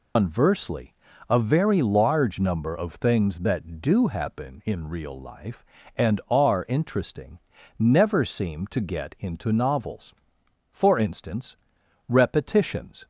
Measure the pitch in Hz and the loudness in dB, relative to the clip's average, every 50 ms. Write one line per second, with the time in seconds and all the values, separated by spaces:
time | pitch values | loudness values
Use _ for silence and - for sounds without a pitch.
0 | _ _ _ 117 101 87 80 113 135 180 202 - - - 85 67 62 - _ _ | _ _ _ 0 0 0 0 0 2 2 2 0 -4 -10 -10 -10 -10 -16 _ _
1 | _ _ - - - _ 117 123 113 107 143 170 196 214 208 185 135 104 98 104 | _ _ -20 -20 -2 _ 2 2 2 2 2 2 2 2 2 2 2 4 4 4
2 | 107 123 156 160 139 110 - - 95 92 87 82 76 80 82 82 87 85 - - | 4 4 2 2 0 0 0 0 0 0 0 -2 -4 -6 -6 -6 -6 -8 -6 -2
3 | - 120 120 113 104 101 85 87 87 107 92 78 73 82 82 80 82 135 190 240 | 0 2 2 4 2 0 0 -2 -2 -2 -2 -2 -4 -12 -14 -4 0 2 2 4
4 | 254 175 95 90 73 73 _ - 73 67 65 - _ 110 101 87 78 76 82 85 | 2 0 0 -4 -6 -6 _ -12 -14 -14 -14 -8 _ -4 -4 -4 -4 -6 -6 -8
5 | 76 71 - 67 65 123 113 - - 107 123 - _ _ _ - - - _ - | -8 -8 -10 -12 -14 -16 -16 -12 -12 -14 -14 -14 _ _ _ -20 -20 -14 _ 0
6 | 120 113 107 98 - _ 120 135 143 127 104 92 87 - 123 147 160 - - 101 | 2 2 2 0 0 _ 2 2 4 2 2 0 -2 -2 -2 -4 -4 -2 -4 -6
7 | 85 - - 65 65 69 78 - _ _ _ _ - - _ - 110 117 127 165 | -6 -6 -12 -14 -16 -16 -20 -20 _ _ _ _ -20 -20 _ 2 4 4 6 6
8 | 208 208 214 175 117 - - - 101 85 78 76 95 - - 123 107 82 92 78 | 4 4 2 0 0 -2 -2 -6 -6 -6 -4 -8 -8 -4 -4 -4 -4 -4 -4 -6
9 | 69 69 - _ - 92 85 - - 117 110 110 123 135 147 135 98 80 - - | -6 -8 -10 _ -8 -8 -6 -4 -2 0 0 2 2 0 -2 -2 -4 -8 -12 -12
10 | - - _ _ _ _ _ _ _ _ _ _ _ _ _ _ - 202 180 120 | -18 -20 _ _ _ _ _ _ _ _ _ _ _ _ _ _ 4 4 6 4
11 | 110 95 82 - - - 87 120 - - - _ _ _ _ _ _ _ _ _ | 2 0 -2 -8 -10 -8 -8 -8 -8 -10 -20 _ _ _ _ _ _ _ _ _
12 | _ - 120 127 127 - - 156 - - - 214 190 - - 76 57 - - - | _ 2 4 4 4 4 2 -2 -2 2 0 0 0 2 -6 -8 -8 -10 -18 -20
13 | - | -20